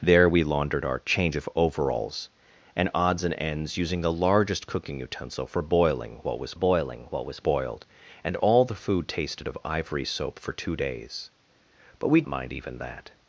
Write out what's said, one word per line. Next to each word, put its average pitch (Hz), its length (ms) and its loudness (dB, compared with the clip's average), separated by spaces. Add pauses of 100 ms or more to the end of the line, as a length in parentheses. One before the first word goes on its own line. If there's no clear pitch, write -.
There 87 240 8
we 85 160 6
laundered 73 400 0
our 65 220 -4
change 85 300 0
of 73 200 -4
overalls 67 720 0 (460)
and 90 200 2
odds 87 280 2
and 85 140 0
ends, 76 400 -4
using 87 240 -2
the 82 120 0
largest 92 520 2
cooking 78 340 -6
utensil 64 460 -8
for 87 160 -2
boiling 76 640 2
what 62 160 -4
was 67 140 -10
boiling 76 580 0
what 65 140 -4
was 69 140 -10
boiled, 65 480 0 (360)
and 85 140 -4
all 117 300 6
the 123 80 -8
food 95 340 0
tasted - 400 -6
of 65 160 -8
Ivory 78 400 -4
soap - 340 -6
for - 140 -8
two 82 240 -4
days; 62 540 -6 (680)
but - 120 0
we 160 160 6
mind 65 260 -6
even 64 260 -10
that. 62 340 -12 (160)